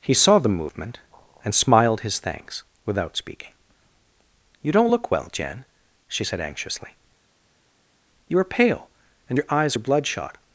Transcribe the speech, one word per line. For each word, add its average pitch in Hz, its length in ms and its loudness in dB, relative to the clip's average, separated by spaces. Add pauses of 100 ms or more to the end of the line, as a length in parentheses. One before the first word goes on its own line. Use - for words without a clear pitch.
He 135 120 2
saw 202 240 6
the 123 100 2
movement, 82 480 -6 (480)
and 107 80 -2
smiled 113 480 4
his 107 160 -6
thanks - 460 -10 (240)
without 98 280 -4
speaking. - 360 -12 (1120)
"You 143 80 -2
don't 226 200 4
look 233 200 -2
well, 78 200 -2
Jan," 82 360 -10 (420)
she - 160 -6
said 90 160 -6
anxiously. - 560 -10 (1300)
"You 170 100 0
are 185 80 2
pale, - 420 0 (400)
and 127 100 0
your 143 140 0
eyes 147 260 0
are 120 60 -2
bloodshot." 131 560 -2 (200)